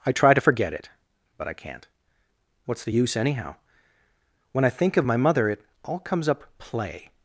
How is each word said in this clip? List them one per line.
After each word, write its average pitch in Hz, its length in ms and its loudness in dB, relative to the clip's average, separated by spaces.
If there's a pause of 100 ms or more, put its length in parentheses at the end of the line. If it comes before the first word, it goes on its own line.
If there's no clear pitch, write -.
I 135 80 -2
try 139 220 6
to 135 80 4
forget 107 320 2
it, - 180 -12 (480)
but 78 100 -8
I 82 60 -8
can't. 65 320 -16 (760)
What's - 220 -8
the 110 80 -6
use 117 260 0
anyhow? 113 380 -4 (960)
When 131 120 0
I 127 40 4
think 185 260 0
of 143 120 2
my 120 100 2
mother 131 320 2
it 104 140 -4 (240)
all 175 140 -6
comes 170 280 -4
up 143 160 -2 (140)
play. 98 540 -10 (120)